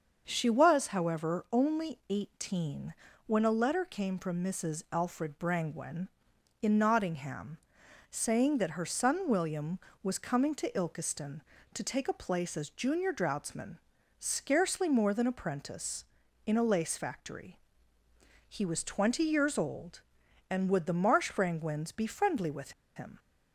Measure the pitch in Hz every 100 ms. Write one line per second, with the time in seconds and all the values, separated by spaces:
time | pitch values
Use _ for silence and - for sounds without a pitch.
0 | _ _ - - 240 226 339 285 - 196
1 | 170 165 160 175 - 233 285 311 320 -
2 | - 202 202 _ - 180 160 139 139 -
3 | - - - 214 220 226 247 349 349 -
4 | 190 185 190 175 185 185 165 156 - 170
5 | 175 - 156 147 170 175 160 151 127 160
6 | 185 _ _ _ _ _ 214 214 214 226
7 | 180 156 139 127 107 160 _ _ - -
8 | - - - 226 277 285 165 165 160 -
9 | 247 339 370 196 165 151 151 185 - -
10 | 190 - - 247 294 294 - 208 165 -
11 | - - 147 151 - - - - 208 262
12 | 269 - - 180 175 156 147 - 247 330
13 | 381 302 165 143 - - 104 170 _ _
14 | _ _ - - - 294 370 - 370 254
15 | 208 202 240 247 175 143 - 110 - -
16 | - _ _ _ - 220 233 185 156 -
17 | 143 - - - - - _ _ _ _
18 | _ _ - - _ - 190 160 - -
19 | 202 247 320 311 294 247 147 131 170 -
20 | _ _ _ _ _ 185 190 190 160 170
21 | 202 320 - - 180 160 160 151 160 -
22 | 220 - 403 285 170 143 139 - _ -
23 | - - _ _ _